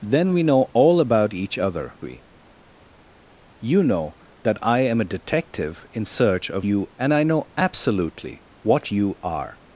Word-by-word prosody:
Then 150 - +1
we 175 -1 +2
know 135 -4 +3
all 170 +2 +6
about 110 -8 +3
each 95 +2 -4
other, 95 -3 -4
we. 65 +1 -14 1.4
You 165 - +2
know 75 - -1 0.3
that - - +1
I 120 +2 +3
am 115 -3 +1
a - - 0
detective 80 +2 -5
in 110 -2 -5
search 95 -1 +1
of 95 +1 -5
you 100 -1 -1
and 135 +4 +1
I 150 - +4
know 155 -1 0
absolutely 100 - -2 0.2
what - - +1
you 100 -1 -1
are!" - - -7
110 Hz, 160 wpm, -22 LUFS, 95-150 Hz, 1.4 s, all